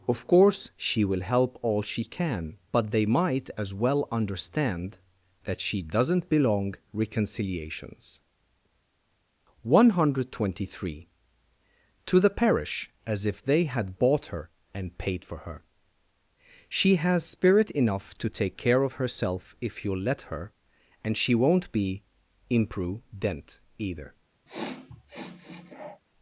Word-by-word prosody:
Of 120 -1 -2
course, 195 +2 +6
she 110 -4 +1
will 95 -2 -1
help 125 +6 +1
all 110 -3 0
she 105 +2 -4
can, 110 - -5
but 115 -3 +1
they 110 -2 +2
might 135 +4 +1
as 100 -2 -5
well 130 +8 +1
understand 100 - -2 0.5
that 95 0 -4
she 100 +1 -1
doesn't 125 - +1
belong 105 - +2 0.2
RECONCILIATIONS. 105 -6 -3 1.4
One 215 - +8
hundred 140 - +1
twenty 100 -2 -4
three 85 -3 -9 1.0
to 185 - +6
the 205 +1 +5
parish 210 - 0
as 105 -1 -1
if 100 -1 -4
they 150 +6 +3
had 115 -10 -5
bought 135 +4 +3
her - - -9 0.2
and 90 -2 -9
paid 95 -2 -4
for - - -12
her. - - -13 1.0
She 195 0 +4
has 175 0 +2
spirit 190 +6 +5
enough 110 -8 -1
to 115 - -3
take 105 -3 -3
care 125 +2 +3
of 135 -1 -1
herself 120 -8 0
if - - -7
you'll 95 -2 -3
let 95 - -2
her, - - -10 0.5
and 110 0 -2
she 120 +2 +4
won't 165 +10 +3
be 100 -2 -2 0.5
impru 105 -4 -1 0.2
dent, - - -6 0.2
either. 90 -10 -8
110 Hz, 130 wpm, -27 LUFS, 95-135 Hz, 1.4 s, One